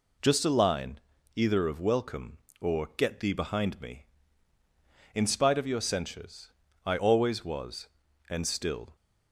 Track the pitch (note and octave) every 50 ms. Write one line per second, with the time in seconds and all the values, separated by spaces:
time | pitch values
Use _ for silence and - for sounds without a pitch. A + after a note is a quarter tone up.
0 | _ _ _ _ - C3 C#3+ - - D#3+ C#3+ A#2+ G#2 F#2+ D#2+ C#2 C2 B1+ C#2 -
1 | _ _ _ _ _ _ _ A2+ A2+ A2 G#2 G2 F2 D#2+ D2+ D#2 F2 G#2 A#2+ B2+
2 | A#2+ - - C#2+ B1 A#1 D2 - _ _ - _ G2 F2+ E2 D#2+ D2+ - _ -
3 | C#3 A2 - - - G2+ F2+ F2+ E2+ - - G#2+ G#2 F#2+ E2 - C#2 A#1+ B1 C#2
4 | - _ _ _ _ _ _ _ _ _ _ _ _ _ _ _ _ _ _ _
5 | - _ _ A2 G#2+ G#2 - - C#3+ C#3 C#3+ C#3+ B2+ C3+ B2+ A#2 - - G#2 F#2
6 | E2 - - F2 E2 E2+ - - - - _ _ _ _ _ _ _ F#2+ F#2 D2+
7 | G2 G#2+ A2+ A2+ A#2+ A#2+ A2+ A2 - E2 D#2 C#2 B1+ B1 - - - _ _ _
8 | _ _ _ _ _ - F2 E2+ E2 - - - - E2+ C#2+ A#1 A#1 - - _
9 | _ _ _ _ _ _